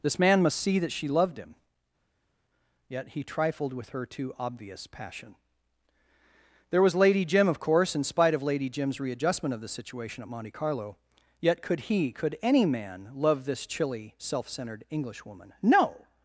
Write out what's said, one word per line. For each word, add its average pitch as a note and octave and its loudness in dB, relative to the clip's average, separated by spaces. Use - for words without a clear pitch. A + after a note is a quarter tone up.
This - -2
man F#3+ 6
must D#3+ 4
see G3 2
that E3 0
she - -6
loved D#3 2
him; A2+ -14
yet B2+ -8
he C#3+ -6
trifled D#3 -2
with B2 -8
her B2+ -6
too C3 -8
obvious A2+ -8
passion. - -14
There F3+ 4
was F3 4
Lady G3 6
Jim, F#3+ 4
of D#3 0
course, E3 2
in D3 0
spite E3 4
of C3+ -4
Lady C#3+ -2
Jim's C3+ -4
readjustment C#3 -2
of A2 -6
the A2+ -10
situation A#2 -10
at - -12
Monte A2+ -10
Carlo. B2 -4
Yet, E3+ 2
could D#3+ -2
he, F3 0
could - -4
any B3 4
man, G#2 -2
love C#3 2
this C#3 -4
chilly, A#2 -6
self - -6
centered A2+ -10
Englishwoman? G#2+ -8
No! C4 4